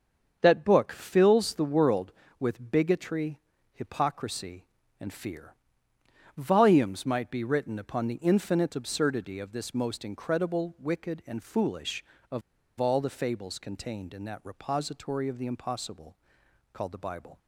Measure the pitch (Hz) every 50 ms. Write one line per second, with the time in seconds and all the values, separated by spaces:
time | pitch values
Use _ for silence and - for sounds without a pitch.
0 | _ _ _ _ _ _ _ _ - 175 165 160 151 202 202 147 113 - - -
1 | - - - 185 185 202 214 233 202 - - - 156 143 143 160 156 135 107 92
2 | 95 98 _ _ _ _ _ _ 135 120 113 - 123 113 - 156 160 160 185 170
3 | - - 165 160 151 156 151 _ _ _ _ _ _ _ _ - 123 _ - -
4 | 147 143 - - - 110 - - - 90 90 90 _ _ _ _ _ _ _ _
5 | 104 101 - - - 110 85 76 73 - _ _ _ _ _ _ _ _ _ _
6 | _ _ _ _ _ - _ - 139 - 190 202 233 220 185 147 120 98 95 -
7 | - 131 123 123 120 - - 123 113 117 143 147 127 113 110 104 101 - - 120
8 | 117 117 120 - 165 170 190 208 - - 185 170 170 160 - 135 120 - - -
9 | 156 143 135 120 95 95 95 95 101 101 104 120 113 - - 123 123 120 113 -
10 | - 104 101 - - - 160 165 180 170 175 170 170 170 170 _ 127 147 170 -
11 | - 175 165 156 _ - 117 113 - - - 220 214 143 92 82 73 - - -
12 | _ _ _ _ _ _ 131 120 - _ _ _ _ _ _ - 123 123 127 135
13 | 139 135 - - - 123 120 104 101 92 - - - 104 101 - - 127 113 101
14 | 95 85 101 98 101 107 104 - _ 98 98 _ - - 139 147 147 - 151 _
15 | - - 139 139 135 135 127 120 127 123 123 - - 123 123 117 - - 98 82
16 | 80 76 - _ _ _ _ _ _ _ _ _ _ _ _ - 104 92 98 95
17 | 98 95 90 85 80 - - _ _